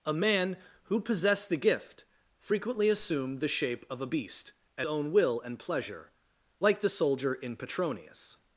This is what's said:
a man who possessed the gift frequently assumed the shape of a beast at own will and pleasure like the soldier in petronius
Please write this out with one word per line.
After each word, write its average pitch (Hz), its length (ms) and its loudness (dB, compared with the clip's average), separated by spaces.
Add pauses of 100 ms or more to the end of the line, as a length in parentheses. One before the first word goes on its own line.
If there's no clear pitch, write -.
a 151 80 -2
man 185 440 0 (280)
who 208 140 0
possessed 202 500 2
the 165 80 0
gift - 480 0 (300)
frequently 214 540 0
assumed 135 500 0
the 151 80 -2
shape 123 420 -2
of 127 120 -6
a 135 60 -4
beast 127 480 -4 (240)
at 131 100 -4
own 151 260 -2
will 147 300 4
and 120 180 -8
pleasure 107 520 -6 (480)
like 208 220 4
the 196 80 2
soldier 139 440 2
in 123 240 -8
petronius 123 800 -6 (200)